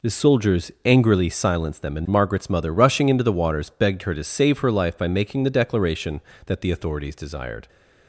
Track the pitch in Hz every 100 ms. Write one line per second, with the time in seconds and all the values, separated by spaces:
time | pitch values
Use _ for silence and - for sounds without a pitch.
0 | 117 - 147 135 104 87 - - 123 127
1 | 113 95 85 - 101 87 80 - 73 73
2 | 85 101 98 95 - 87 80 82 131 -
3 | 139 131 117 90 82 78 73 _ 104 92
4 | - 76 73 - 143 139 131 104 87 -
5 | 87 92 104 135 135 131 117 117 90 78
6 | 82 73 _ - - 92 92 82 85 73
7 | 71 - 73 71 62 55 - _ _ _